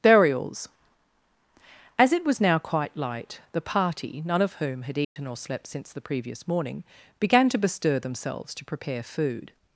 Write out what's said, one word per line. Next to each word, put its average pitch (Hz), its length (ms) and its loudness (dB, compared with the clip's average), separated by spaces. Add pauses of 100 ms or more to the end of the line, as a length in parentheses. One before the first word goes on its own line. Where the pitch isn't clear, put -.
Burials 165 640 6 (1300)
As 254 120 8
it 349 140 0
was 277 160 0
now 175 160 6
quite 156 400 -2
light, 120 420 -8 (120)
the 160 100 -2
party, 165 640 -4
none 175 160 0
of 196 140 0
whom 131 280 -6
had 135 140 -6
eaten 143 300 -4
or 120 100 -10
slept - 300 -10
since - 260 -12
the - 80 -12
previous 123 460 -8
morning, 165 360 -4 (360)
began 247 300 6
to 247 100 0
bestir 165 400 0
themselves - 560 -8
to - 100 -16
prepare 131 380 -8
food. 135 480 -4 (240)